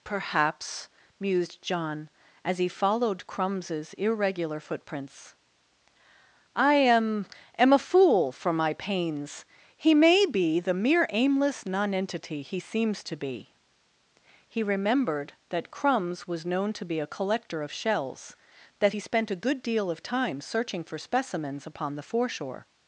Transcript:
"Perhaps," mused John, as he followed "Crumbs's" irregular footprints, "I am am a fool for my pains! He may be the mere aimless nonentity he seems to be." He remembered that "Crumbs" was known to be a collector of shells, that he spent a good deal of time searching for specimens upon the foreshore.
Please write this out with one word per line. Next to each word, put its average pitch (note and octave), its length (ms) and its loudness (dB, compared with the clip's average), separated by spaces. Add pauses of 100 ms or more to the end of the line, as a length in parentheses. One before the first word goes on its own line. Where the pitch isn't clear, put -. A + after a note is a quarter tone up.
"Perhaps," - 840 -2 (300)
mused F#3 420 -2
John, D#3 480 -6 (340)
as F3+ 140 -2
he F3+ 100 0
followed G3+ 600 0
"Crumbs's" F#3 680 -4
irregular F#3+ 640 -2
footprints, - 760 -10 (1200)
"I C#4 180 4
am A3+ 540 4 (320)
am C4 120 8
a C#4 60 8
fool C4 540 6
for F3 200 -2
my D#3+ 220 2
pains! E3 720 -4 (320)
He D#4+ 160 4
may E4 320 8
be F3+ 340 2
the F3+ 140 0
mere C4+ 380 2
aimless C#4 560 0
nonentity F#3 760 -4
he F3+ 180 -6
seems A3 440 -2
to - 120 -8
be." C3+ 380 -8 (960)
He A3+ 140 -4
remembered G3+ 680 0 (160)
that E3+ 200 -4
"Crumbs" F#3+ 580 0
was E3+ 200 -6
known F#3+ 260 -2
to G3+ 120 -8
be E3 140 -4
a D3 80 -4
collector G3 540 -4
of D3 100 -8
shells, D#3+ 640 -4 (440)
that G3+ 140 4
he G#3 100 -4
spent A3+ 320 -2
a F3 100 -4
good C4 200 -2
deal G#3+ 280 0
of E3 100 -6
time A3 400 -4
searching A3+ 440 -4
for D#3 140 -10
specimens D3+ 680 -4
upon D3 300 -6
the D3 100 -10
foreshore. D3 600 -4 (200)